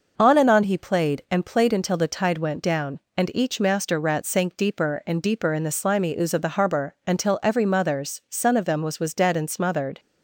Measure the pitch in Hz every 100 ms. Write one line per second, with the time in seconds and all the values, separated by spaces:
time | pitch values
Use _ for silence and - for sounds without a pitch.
0 | _ - 226 294 262 214 196 185 - 185
1 | 156 143 _ 180 - 233 233 202 185 175
2 | 160 - 185 160 160 151 175 160 143 143
3 | _ - 180 - 247 - 196 196 - 160
4 | 156 151 - 190 180 - 202 - 156 147
5 | - 165 196 220 165 156 160 - 196 202
6 | 175 - 170 165 160 175 196 156 139 _
7 | - 180 208 196 214 233 202 190 170 139
8 | 143 - _ - 240 247 175 156 156 -
9 | 160 - 180 165 156 - 180 160 135 -
10 | _ _